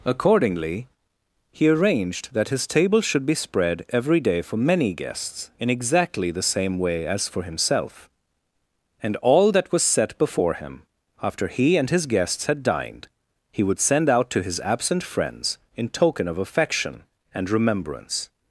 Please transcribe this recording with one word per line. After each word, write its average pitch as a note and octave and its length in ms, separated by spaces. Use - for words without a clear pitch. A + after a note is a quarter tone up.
Accordingly A#2 800
he D#3 140
arranged D#3 640
that G#2+ 160
his C3+ 180
table G3 360
should C#3 240
be D#3 100
spread E2+ 540
every C#3+ 320
day F#2 200
for - 140
many C3 380
guests - 680
in A#2+ 100
exactly B2 600
the F2 100
same F#2+ 380
way E2+ 260
as F#2+ 220
for F#2 160
himself; F2 680
and G#2+ 140
all F3+ 340
that F#3+ 180
was E3+ 140
set - 340
before F#2 360
him, C2+ 300
after G2 280
he C#3+ 260
and C3+ 140
his E3+ 160
guests G2+ 400
had D3 180
dined, C2+ 460
he A2 120
would F#2+ 180
send D3+ 260
out B2 220
to G#2+ 120
his F2+ 200
absent B2 420
friends, A#1+ 540
in A#2 140
token D#3+ 380
of E2+ 120
affection F#2+ 640
and F#2+ 160
remembrance. G2 840